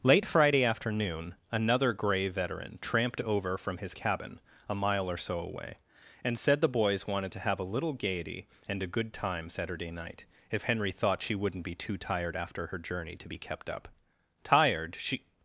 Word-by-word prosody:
Late 135 Hz, +11 st, +8 dB
Friday 145 Hz, -7 st, +7 dB
afternoon 105 Hz, -7 st, -1 dB, 0.2 s
another 120 Hz, +3 st, +4 dB
gray 95 Hz, -2 st, +1 dB
veteran 95 Hz, -1 st, -4 dB
tramped 120 Hz, +1 st, +1 dB
over 100 Hz, -5 st, 0 dB
from 95 Hz, -1 st, -5 dB
his -, -, -7 dB
cabin -, -, -3 dB, 0.3 s
a 105 Hz, -, -1 dB
mile 100 Hz, -2 st, +1 dB
or 85 Hz, -, -3 dB
so 85 Hz, 0 st, -2 dB
away, 85 Hz, -, -9 dB, 0.4 s
and 120 Hz, -1 st, 0 dB
said 145 Hz, 0 st, +5 dB
the 160 Hz, -, +6 dB
boys 105 Hz, -6 st, +2 dB
wanted 100 Hz, -2 st, -2 dB
to 95 Hz, -, -9 dB
have 100 Hz, 0 st, +1 dB
a 95 Hz, +2 st, -5 dB
little 155 Hz, +7 st, 0 dB
gaiety 95 Hz, -, -4 dB, 0.2 s
and 100 Hz, -1 st, -2 dB
a 90 Hz, -, -6 dB
good 115 Hz, -1 st, -1 dB
time 90 Hz, -6 st, -4 dB
Saturday 85 Hz, 0 st, -5 dB
night, 85 Hz, 0 st, -10 dB, 0.2 s
if -, -, -2 dB
Henry 105 Hz, -5 st, +2 dB
thought 90 Hz, -, +1 dB
she 115 Hz, -, 0 dB
wouldn't 95 Hz, -3 st, -2 dB
be 85 Hz, -2 st, -6 dB
too 105 Hz, +3 st, -5 dB
tired 85 Hz, -3 st, -3 dB
after 85 Hz, -2 st, -5 dB
her 90 Hz, -, -6 dB
journey 85 Hz, 0 st, -6 dB
to -, -, -14 dB
be -, -, -7 dB
kept -, -, -8 dB
up. -, -, -7 dB, 0.6 s
"Tired? -, -, +5 dB
She -, -, -2 dB
100 Hz, 190 wpm, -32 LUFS, 90-115 Hz, 0.6 s, Late